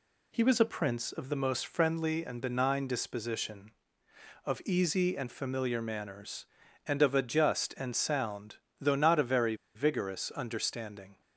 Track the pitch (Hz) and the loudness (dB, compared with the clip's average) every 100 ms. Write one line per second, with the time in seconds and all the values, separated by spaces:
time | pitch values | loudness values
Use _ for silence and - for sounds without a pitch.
0 | _ _ _ - 226 247 190 - 147 120 | _ _ _ 2 4 6 2 2 -2 0
1 | - - 131 139 135 135 - - 160 165 | -4 -8 -4 0 0 0 -4 2 2 2
2 | 160 160 160 123 123 123 131 139 135 123 | 0 -2 -4 -6 -2 2 2 0 -2 -4
3 | - 120 113 113 - 101 104 _ _ _ | -4 -6 -4 -4 -6 -10 -16 _ _ _
4 | _ - - - - 131 - 180 175 190 | _ -20 -20 -10 -4 -4 0 2 2 2
5 | 180 175 127 - 131 131 127 120 113 107 | 0 0 -6 -6 -4 -2 0 -2 -2 -4
6 | 104 98 104 - - _ - _ - 143 | -6 -10 -12 -12 -14 _ -20 _ -2 4
7 | 143 135 123 156 151 95 - - 131 117 | 6 4 2 4 4 2 -4 -6 -4 -2
8 | - 143 113 104 104 - _ _ 139 139 | 0 0 -2 -6 -12 -20 _ _ 0 4
9 | 151 165 123 127 117 110 _ 107 147 120 | 4 4 4 2 2 -2 _ 0 0 2
10 | 98 95 - - 120 110 - 123 110 101 | -4 -6 -8 -6 -4 -4 -4 -6 -10 -10
11 | 98 98 _ | -16 -20 _